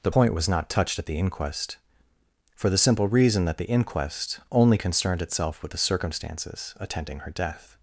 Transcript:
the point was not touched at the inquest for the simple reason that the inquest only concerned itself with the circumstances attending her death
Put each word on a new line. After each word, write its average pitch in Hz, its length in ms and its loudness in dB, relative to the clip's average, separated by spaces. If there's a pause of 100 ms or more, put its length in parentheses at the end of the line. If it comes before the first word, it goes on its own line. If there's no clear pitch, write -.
the 98 80 2
point 117 260 4
was 80 140 -2
not 87 220 0
touched - 300 0
at - 80 -8
the 78 120 -4
inquest 80 580 -4 (760)
for - 140 0
the 95 80 4
simple 107 320 4
reason 110 360 4
that 80 120 0
the 90 80 -6
inquest - 760 -2 (120)
only 117 260 6
concerned 90 480 0
itself 80 400 -4
with - 100 -10
the - 60 -8
circumstances - 1000 -4
attending - 400 -8
her - 100 -10
death 80 420 -6 (100)